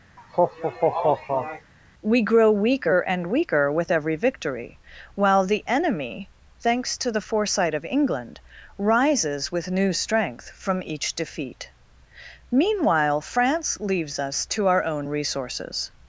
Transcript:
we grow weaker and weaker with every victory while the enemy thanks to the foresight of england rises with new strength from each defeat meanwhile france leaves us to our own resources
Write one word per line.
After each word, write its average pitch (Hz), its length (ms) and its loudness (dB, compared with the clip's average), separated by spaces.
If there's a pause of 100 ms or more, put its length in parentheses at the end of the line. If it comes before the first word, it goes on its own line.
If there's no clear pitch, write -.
(2000)
we 226 180 4
grow 220 300 6
weaker 208 500 2
and 180 280 -4
weaker 160 440 2
with 165 180 -2
every 160 260 0
victory 156 640 -4 (360)
while 196 320 4
the 202 200 -2
enemy 202 640 -2 (320)
thanks 247 380 0
to 247 120 -2
the 208 120 -2
foresight 202 500 0
of 147 140 -4
england 180 520 -2 (380)
rises 214 760 0
with 175 200 -4
new 190 240 2
strength 190 560 -2
from 185 320 -4
each - 320 -6
defeat - 560 -8 (800)
meanwhile 208 720 2
france 269 580 0
leaves 185 380 -2
us 139 340 -4
to 202 140 0
our 185 180 4
own 147 240 -4
resources 143 880 -6 (160)